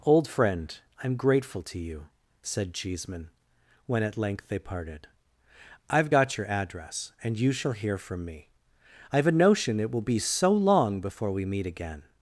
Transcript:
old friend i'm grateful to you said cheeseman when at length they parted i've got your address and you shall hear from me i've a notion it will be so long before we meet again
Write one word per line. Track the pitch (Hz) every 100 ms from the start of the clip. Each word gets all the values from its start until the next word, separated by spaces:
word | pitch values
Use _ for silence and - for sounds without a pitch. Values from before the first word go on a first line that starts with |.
old | - 156 143
friend | - 110 87 80 - _ _
i'm | 127
grateful | 127 131 135 127 98
to | - 92
you | 82 78 76 _ _ _
said | - - 95
cheeseman | - 95 90 - 87 80 _ _ _ _ _
when | - 117
at | 107 107
length | 104 101 -
they | 98
parted | - 90 80 76 - _ _ _ _ - - - _
i've | 151 156
got | 147 131 -
your | 101
address | 101 95 87 78 - - _
and | 113 110
you | 131
shall | 131 147
hear | 107 107 98
from | - 90
me | 85 78 _ _ _ _ _ - -
i've | 139 151
a |
notion | 165 185 208 - 107
it | 110
will | 120
be | 113 113
so | - - 185
long | 208 196 196 113 98
before | 98 - 107
we | 95
meet | 95 98 90
again | 82 85 76 - _